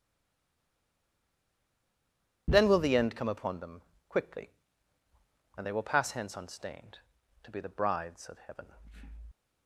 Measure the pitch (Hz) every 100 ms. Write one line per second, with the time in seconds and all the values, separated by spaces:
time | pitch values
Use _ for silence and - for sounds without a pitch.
0 | _ _ _ _ _ _ _ _ _ _
1 | _ _ _ _ _ _ _ _ _ _
2 | _ _ _ _ - 196 214 190 151 123
3 | 117 - 113 101 101 90 87 85 _ _
4 | _ 180 - - - _ _ _ _ _
5 | _ _ _ _ _ - 101 104 104 147
6 | - 127 104 - 90 - 98 - 107 -
7 | _ _ _ _ - 104 90 - 104 87
8 | 85 85 - - - - - - - -
9 | - - - - _ _